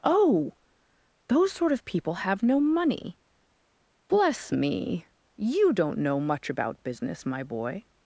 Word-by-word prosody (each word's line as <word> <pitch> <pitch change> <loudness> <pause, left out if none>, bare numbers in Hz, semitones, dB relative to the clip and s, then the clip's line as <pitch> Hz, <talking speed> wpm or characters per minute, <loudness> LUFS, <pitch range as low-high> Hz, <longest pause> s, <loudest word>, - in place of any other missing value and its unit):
"Oh! 390 +3 +4 0.7
Those 350 +10 +4
sort 335 -4 +1
of 270 -4 -1
people 165 -3 -3
have 195 +3 0
no 260 +4 +5
money!" 310 +1 +1 0.9
"Bless 375 - +2
me! 145 +3 -1 0.3
You 310 - +3
don't 170 -7 0
know 140 -1 0
much 145 -1 -2
about 115 - -4
business, 125 -2 -7
my 130 0 -4
boy! 120 - -7
215 Hz, 135 wpm, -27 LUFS, -, 0.9 s, no